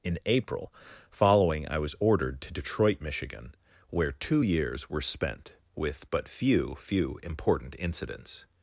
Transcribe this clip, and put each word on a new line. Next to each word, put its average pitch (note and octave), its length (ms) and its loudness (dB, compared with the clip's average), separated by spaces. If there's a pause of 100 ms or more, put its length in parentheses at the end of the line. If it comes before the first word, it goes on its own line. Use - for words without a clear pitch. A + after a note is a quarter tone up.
In F2 220 -2
April - 480 -2 (380)
following F#2 580 4
I D#2 80 -2
was D2+ 220 -2
ordered D#2+ 440 2
to - 100 -12
Detroit, G#2 500 0
Michigan, B1 540 -8 (340)
where E2+ 240 0
two - 300 2
years D#2 500 0
were D2+ 120 -2
spent - 540 -4 (200)
with D2+ 340 -4
but D2 180 -2
few E2 520 2
few E2 420 -2
important D2 560 -2
incidents. - 680 -6 (160)